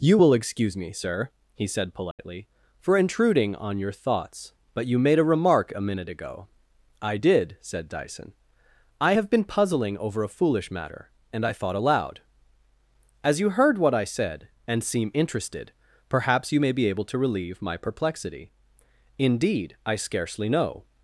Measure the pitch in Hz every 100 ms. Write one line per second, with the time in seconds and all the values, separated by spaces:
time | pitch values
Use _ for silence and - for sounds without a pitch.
0 | 143 208 165 120 - - 110 92 85 -
1 | 92 87 120 _ _ - 104 - 92 -
2 | 90 - 90 90 107 _ _ _ - 190
3 | 185 - 233 165 104 98 104 101 98 -
4 | - 104 - - - _ _ - 120 123
5 | 139 156 156 160 180 139 92 101 101 95
6 | 87 90 69 - 101 _ _ _ _ _
7 | 107 104 156 180 85 - - 87 80 80
8 | 58 - - _ _ _ _ _ _ _
9 | 156 208 202 233 202 - 202 156 104 101
10 | 107 107 104 - 175 110 - 90 76 -
11 | - _ _ 110 113 - 95 95 127 143
12 | 71 69 _ _ _ _ _ _ _ _
13 | _ _ 147 151 208 190 285 214 156 120
14 | 101 - 98 76 - _ - 117 - 120
15 | 110 143 160 113 - 76 60 _ _ _
16 | _ 131 127 127 - 147 139 131 110 98
17 | - 127 131 101 87 90 95 85 117 -
18 | 160 156 90 65 - _ _ _ _ _
19 | _ - 131 117 180 165 85 - - 107
20 | - 98 85 - 107 151 110 - _ _